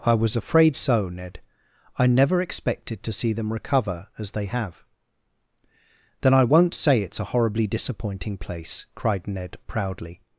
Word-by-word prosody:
"I 120 - +2
was 115 0 +2
afraid 160 +4 +3
so, 110 -9 +4
Ned. 90 0 -13 0.6
I 125 - +2
never 135 +8 +2
expected 120 - -1
to 110 - -2
see 115 +1 +3
them 110 0 -6
recover 110 -6 -4
as 105 -2 0
they 105 -1 -6
have." 110 -4 -7 1.4
"Then 130 0 +3
I 130 -1 +5
won't 165 +7 +3
say 135 -8 +5
it's 100 +2 +1
a 105 - -5
horribly 115 -2 -2
disappointing 105 -3 -1
place," 85 -3 -1
cried 105 -4 -4
Ned, 95 -2 -9
proudly. 95 -5 -8
110 Hz, 155 wpm, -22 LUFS, 95-125 Hz, 1.4 s, I